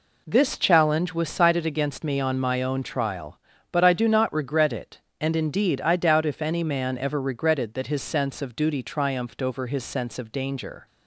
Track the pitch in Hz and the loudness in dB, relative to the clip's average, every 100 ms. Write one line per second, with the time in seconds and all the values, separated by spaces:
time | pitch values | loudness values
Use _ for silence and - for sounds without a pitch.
0 | _ _ - 196 302 - - 165 156 156 | _ _ 2 2 4 0 4 6 6 2
1 | 175 165 165 - 170 170 156 151 147 - | 0 -2 -4 2 4 4 -2 -2 -2 -2
2 | 151 139 135 131 127 127 131 135 127 131 | -2 0 0 0 0 0 0 -2 -4 -2
3 | 113 92 78 - _ _ _ 175 180 175 | -2 -2 -8 -14 _ _ _ 4 4 4
4 | 220 220 220 156 127 156 151 110 - - | 2 2 2 -2 -2 0 2 0 -8 -20
5 | _ _ 156 165 156 165 202 135 160 175 | _ _ -2 0 0 0 0 0 0 2
6 | 165 156 156 - 156 170 160 139 127 127 | 4 2 2 -2 -2 -2 -2 -2 -2 -2
7 | 139 147 135 120 160 151 113 131 123 143 | -2 -2 -4 0 0 0 -2 -4 -4 -4
8 | - 151 139 - 131 120 156 147 - - | -2 -2 -2 -4 -8 -2 -2 0 -4 -2
9 | 139 131 123 - 131 123 123 135 - 139 | -2 -2 -6 -4 -4 -2 -4 -4 -4 -4
10 | 120 - 113 135 135 135 90 - - _ | -4 -6 -8 -6 -4 -6 -8 -12 -18 _